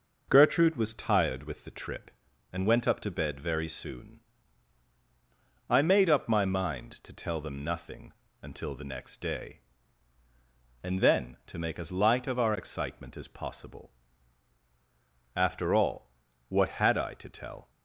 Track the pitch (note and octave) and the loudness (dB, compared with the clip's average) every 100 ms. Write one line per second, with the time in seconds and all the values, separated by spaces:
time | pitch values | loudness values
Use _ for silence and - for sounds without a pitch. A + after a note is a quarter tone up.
0 | _ _ _ C3+ D3 - E3 C#3 A2 - | _ _ _ 8 8 6 2 2 -4 -4
1 | - G2+ D#2+ C2 C#2+ D2 - - - B1 | 2 4 4 -2 -8 -10 -12 -10 -8 -8
2 | - _ _ _ _ F#2 F#2+ A#2+ B2 A2 | -10 _ _ _ _ -2 2 2 2 0
3 | G#2+ F2 D2+ C#2 D#2+ D#2+ D#2+ - D#2 B1 | -2 -2 -4 -2 -2 -2 -2 -6 -6 -10
4 | G#1+ A2+ _ _ _ _ _ _ _ _ | -12 -20 _ _ _ _ _ _ _ _
5 | _ _ _ _ _ _ - B2+ D#3+ G3+ | _ _ _ _ _ _ 2 4 6 4
6 | F#3 D3 - G#2+ G2 F#2+ F2+ C2 A#1 - | 6 4 4 2 2 0 0 -4 -10 -16
7 | - D#2+ - E2 D2 C#2 D2 E2+ - A#1+ | -14 -8 -4 -2 -4 -6 -4 -4 -6 -14
8 | A#1+ _ _ _ D2 - D#2 C2+ C#2+ C2 | -14 _ _ _ -12 -6 -6 -6 -8 -8
9 | - - E2+ C#2 A1 - _ _ _ _ | -10 -6 -4 -4 -8 -16 _ _ _ _
10 | _ _ _ _ _ _ _ _ F#2 F#2 | _ _ _ _ _ _ _ _ -4 4
11 | B2 D#3 A#1+ - - F2 E2 D#2+ E2+ F#2 | 4 4 -2 -14 -12 -6 -6 -4 -6 2
12 | G#2+ B2+ C3 B2 A2+ G2+ - - D2+ - | 2 2 -2 0 0 -2 -4 -6 -6 -6
13 | B1+ C#2 - - C#2 - - - - _ | -12 -12 -14 -8 -8 -8 -14 -16 -18 _
14 | _ _ _ _ _ _ _ _ _ _ | _ _ _ _ _ _ _ _ _ _
15 | _ _ _ F2+ F#2 - F2 G#2 D#2+ G#1 | _ _ _ 0 0 0 2 4 2 -2
16 | _ _ _ _ _ F#2+ F#2 - A2 G#2 | _ _ _ _ _ 2 2 2 2 2
17 | A1 - - - A1 G#1 - _ | -4 -8 -14 -12 -12 -12 -18 _